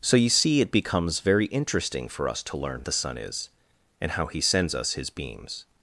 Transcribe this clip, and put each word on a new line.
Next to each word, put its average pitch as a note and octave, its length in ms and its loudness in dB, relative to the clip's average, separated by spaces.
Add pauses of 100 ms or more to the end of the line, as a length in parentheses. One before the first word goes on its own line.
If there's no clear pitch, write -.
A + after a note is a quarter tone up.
So - 160 4
you A#2+ 120 6
see D3 320 4
it A2 100 2
becomes E2+ 480 2
very G2+ 260 4
interesting F2 640 -4
for C#2+ 180 -4
us A#1+ 160 -4
to - 140 -8
learn C2+ 260 -4
the - 80 -4
sun C2 260 -4
is, G1+ 320 -10 (520)
and E2+ 100 -2
how D#2+ 160 -2
he D#2 140 -4
sends F2+ 340 2
us - 180 -4
his - 160 -6
beams. - 560 -10 (180)